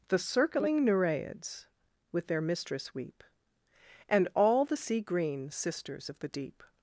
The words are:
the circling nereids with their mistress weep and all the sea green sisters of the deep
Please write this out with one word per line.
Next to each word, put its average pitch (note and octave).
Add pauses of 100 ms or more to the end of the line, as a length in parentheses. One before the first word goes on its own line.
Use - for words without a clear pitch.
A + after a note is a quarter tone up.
the F#3
circling D4
nereids F#3 (440)
with E3+
their D#3+
mistress D#3+
weep - (840)
and G3
all A3+
the C#4+
sea A3+
green D3+
sisters -
of C#3+
the D3
deep C3+ (200)